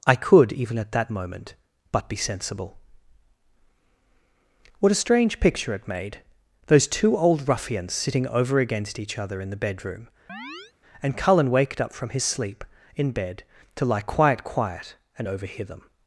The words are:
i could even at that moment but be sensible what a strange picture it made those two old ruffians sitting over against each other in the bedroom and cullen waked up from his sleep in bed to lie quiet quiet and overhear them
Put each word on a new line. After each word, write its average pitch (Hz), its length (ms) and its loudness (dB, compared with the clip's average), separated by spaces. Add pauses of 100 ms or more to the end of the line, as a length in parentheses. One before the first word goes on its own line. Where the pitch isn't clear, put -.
i 131 80 6
could 135 360 8
even 117 280 -4
at 104 140 -8
that 117 180 -2
moment 92 420 -8 (380)
but - 180 -2
be - 60 -6
sensible 98 640 -8 (2000)
what 202 120 6
a 202 120 0
strange 240 360 2
picture - 360 2
it - 120 -12
made 95 360 -10 (420)
those 151 220 6
two 220 280 2
old 165 320 2
ruffians 110 460 -4
sitting 127 320 -2
over 123 320 0
against 110 400 -2
each 107 220 -10
other 98 200 -6
in 98 120 -8
the 101 120 -6
bedroom 101 460 -8 (920)
and 139 140 -2
cullen 165 340 4
waked 135 300 0
up 117 100 -4
from - 200 -10
his 131 120 -4
sleep 104 400 -6 (320)
in 143 160 -2
bed 98 320 -6 (320)
to 143 100 0
lie 113 140 2
quiet 135 460 2
quiet 95 500 -6 (240)
and 117 80 -4
overhear 98 400 -6
them - 240 -18 (180)